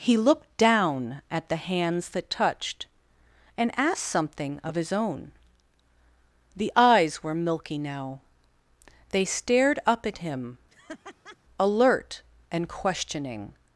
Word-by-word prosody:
He 240 Hz, -2 st, +5 dB
looked 300 Hz, +7 st, +2 dB
down 155 Hz, -, +3 dB
at 165 Hz, -1 st, -5 dB
the 160 Hz, -, -1 dB
hands 175 Hz, 0 st, -2 dB
that 180 Hz, -, -7 dB
touched -, -, -2 dB, 0.7 s
and 235 Hz, 0 st, 0 dB
asked 320 Hz, +9 st, +1 dB
something 150 Hz, -4 st, -3 dB
of 160 Hz, -, -7 dB
his 170 Hz, 0 st, -3 dB
own. 200 Hz, -6 st, -3 dB, 1.2 s
The 210 Hz, -, -3 dB
eyes 230 Hz, -10 st, +6 dB
were 155 Hz, 0 st, -5 dB
milky 165 Hz, -2 st, -3 dB
now. 135 Hz, -2 st, -8 dB, 0.9 s
They 190 Hz, -1 st, +2 dB
stared 255 Hz, +9 st, +3 dB
up 230 Hz, 0 st, +2 dB
at 210 Hz, -, -6 dB
him, 130 Hz, -7 st, -8 dB, 1.0 s
alert 210 Hz, +7 st, +3 dB, 0.3 s
and 170 Hz, -1 st, -4 dB
questioning. 140 Hz, -, -5 dB
170 Hz, 120 wpm, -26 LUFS, 150-225 Hz, 1.2 s, eyes